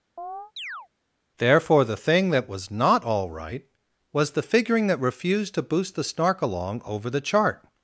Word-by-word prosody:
Therefore 160 -3 +5
the 110 -4 -4
thing 170 - +2
that 130 -6 0
was 95 0 -10
not 115 +3 +3
all 105 -5 -2
right 80 0 -11 0.5
was 150 0 +1
the 155 0 -2
figuring 225 -1 +2
that 175 -7 0
refused 185 - -2
to 160 - -1
boost 185 +4 -3
the 155 - -3
Snark 180 +5 -1
along 95 - -4
over 105 +3 -7
the 145 - -2
chart. 210 +10 0
150 Hz, 160 wpm, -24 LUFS, -, 0.5 s, Therefore